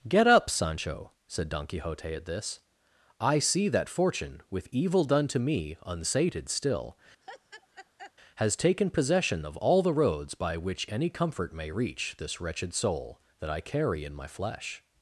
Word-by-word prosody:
"Get 215 +5 +7
up, 240 0 +9
Sancho," 80 -2 -2 0.2
said - - -4
Don 75 -1 -5
Quixote 80 - -7
at 80 - -8
this; - - -6 0.6
"I 150 - +4
see 180 +7 +4
that - - +1
fortune, 115 - -1
'with 95 -1 -6
evil 180 +8 +3
done 145 0 +3
to 135 - -1
me 120 - -1
unsated 90 - 0
still,' - - -1 1.4
has 110 -1 +2
taken 185 +3 +3
possession 160 - +2
of 75 +2 -10
all 180 - +5
the 180 -3 +2
roads 75 - +1
by 85 -2 -3
which 90 +5 -4
any 155 +11 -1
comfort 150 - -3
may 80 -1 -8
reach - - -3
'this - - -6
wretched 90 -1 -5
soul' - - -2 0.2
that 80 - -6
I 80 +2 -3
carry 145 - -2
in 70 0 -11
my 70 -1 -11
flesh. - - -7
110 Hz, 165 wpm, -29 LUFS, -, 1.4 s, up